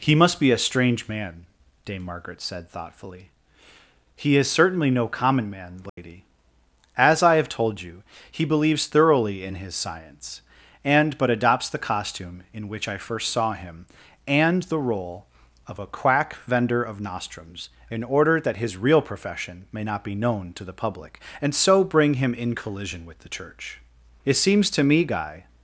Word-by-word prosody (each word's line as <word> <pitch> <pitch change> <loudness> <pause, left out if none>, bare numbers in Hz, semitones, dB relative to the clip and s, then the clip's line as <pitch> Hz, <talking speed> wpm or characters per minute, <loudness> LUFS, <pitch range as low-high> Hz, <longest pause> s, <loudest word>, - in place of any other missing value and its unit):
"He 150 - +4
must 175 +2 +5
be 140 - +4
a 120 - +4
strange 125 -3 +1
man," 100 -6 -9 0.4
Dame 100 -3 -9
Margaret 90 -1 -13
said 90 -2 -9
thoughtfully. 95 -1 -15 0.9
"He 145 -1 +1
is 140 -1 +4
certainly 165 -1 +3
no 125 -3 +1
common 125 -2 0
man, 95 -1 -16
lady. 85 -2 -19 0.7
As 155 +1 +6
I 170 -2 +7
have 155 -2 +2
told 110 -4 -3
you, 90 +1 -16 0.3
he 160 - -3
believes 155 -1 +1
thoroughly 125 -12 +3
in 95 0 -9
his 90 -2 -11
science, 80 -1 -8 0.4
and 150 +1 +3
but 130 -3 +1
adopts 115 -3 +2
the - - -6
costume 95 -3 -6
in 105 -2 -12
which 105 0 -7
I 100 - -6
first 110 +1 -4
saw 110 -2 -1
him 90 -2 -15 0.4
and 160 +6 +3
the 160 -2 -3
role 100 -8 -6 0.4
of - - -14
a - - -10
quack - - 0
vendor 120 -1 +1
of 110 -4 -8
nostrums 90 -3 -11 0.2
in 115 0 -6
order 150 +6 +3
that 95 - -3
his 115 -4 -5
real 140 +8 +4
profession 90 +2 -10
may 110 -1 -9
not 105 -1 -6
be 100 -2 -8
known 105 -5 -3
to - - -13
the - - -14
public, - - -9 0.2
and 145 0 -1
so 190 +6 +6
bring 155 -5 +3
him 130 -2 -1
in 120 0 -5
collision 100 -6 -9
with 80 -1 -20
the - - -23
church." - - -12 0.4
"It 140 -1 +2
seems 195 +4 +4
to 155 -8 +1
me, 150 +4 +4
Guy 75 - -7
115 Hz, 175 wpm, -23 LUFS, 95-145 Hz, 0.9 s, I